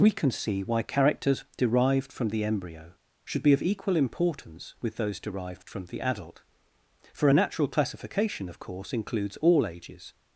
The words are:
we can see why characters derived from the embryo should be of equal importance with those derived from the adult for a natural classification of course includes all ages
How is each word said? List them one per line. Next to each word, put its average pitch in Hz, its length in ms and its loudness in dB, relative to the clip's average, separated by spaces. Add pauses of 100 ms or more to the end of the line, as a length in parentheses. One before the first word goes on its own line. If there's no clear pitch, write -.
we 208 80 8
can 156 220 2
see 98 320 -2
why 117 180 0
characters - 640 2 (120)
derived 127 540 2
from 117 180 -2
the 107 140 -2
embryo 87 500 -4 (320)
should - 180 -6
be 147 80 6
of 139 100 6
equal 185 360 0
importance 139 840 -2
with 113 140 -4
those 104 240 -2
derived 92 500 -8
from 92 180 -6
the - 140 -8
adult 90 420 -6 (720)
for 147 160 2
a 139 60 8
natural 160 340 2
classification 143 840 -2
of - 80 -14
course 95 340 -8
includes 104 460 -4
all 160 280 4
ages 87 460 -12 (240)